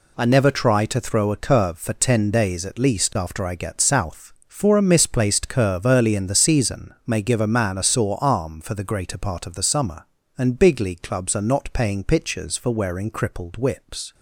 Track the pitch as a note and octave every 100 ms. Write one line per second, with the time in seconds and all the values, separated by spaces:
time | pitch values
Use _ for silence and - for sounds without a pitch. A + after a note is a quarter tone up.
0 | _ - A#2+ C3+ C#3 - B2 G#2 G#2+ B2+
1 | - A2+ G#2 G#2 - C3 F#2 D#2+ - -
2 | - A#2 G#2 A#2 G2+ F2 F#2+ - C#3 G2+
3 | - A2 F2+ - F2+ F2+ D#2+ - - C3+
4 | D#2 - - - _ - G3+ G#3 G3 E3+
5 | - B2 G#2 - - - G#2+ F2+ A#2 B2+
6 | A2+ G#2 F#2+ G2 - D#3 A2 F#2+ - _
7 | - A2 G2+ A2+ G#2+ A#2 G#2 F#2+ - C3
8 | G2+ G2 C#3+ G#2+ D#2+ D#2 - G#2 G2 G2+
9 | F2+ F#2 G#2 E2+ - F2+ - D3+ A#2 D#2
10 | - _ _ - B2+ B2 F#3+ B2+ G2 E2+
11 | - G2 F#2 G#2 G#2 C#3 - - A2 G2
12 | - D#3 - - E2+ - B2+ A2 F#2+ F2+
13 | G#2+ - G#2+ - F2 G2 A#2 - _ -
14 | - _